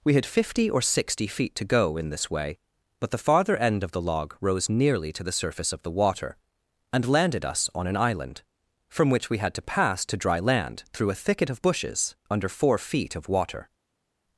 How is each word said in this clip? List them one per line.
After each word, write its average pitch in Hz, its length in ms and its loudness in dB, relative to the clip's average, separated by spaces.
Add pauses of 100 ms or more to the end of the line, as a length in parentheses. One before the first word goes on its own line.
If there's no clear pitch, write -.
We 147 120 4
had 135 100 4
fifty 226 440 0
or 127 120 2
sixty - 460 0
feet - 280 -4
to - 100 -6
go 95 320 2
in 80 100 -4
this 73 220 -6
way, 76 260 -4 (440)
but - 100 -4
the - 140 -4
farther 185 340 4
end 107 260 2
of 87 80 -8
the 92 80 -2
log 80 400 -2
rose 95 300 0
nearly 110 420 2
to - 120 -10
the 87 140 -4
surface - 360 -4
of 76 80 -12
the 85 80 -6
water, 95 480 0 (560)
and 123 140 2
landed 143 360 2
us - 300 -4
on 87 120 -2
an 95 120 0
island, 95 440 -2 (460)
from 151 220 2
which 123 180 2
we 113 100 0
had 98 160 -2
to - 80 -4
pass 123 440 0
to - 100 -2
dry 90 220 0
land 95 460 0 (100)
through 104 160 2
a 95 60 -2
thicket 190 340 0
of 127 140 -8
bushes - 540 -2 (140)
under 98 200 0
four 127 280 4
feet - 380 -4
of 85 140 -8
water. 92 400 -2 (680)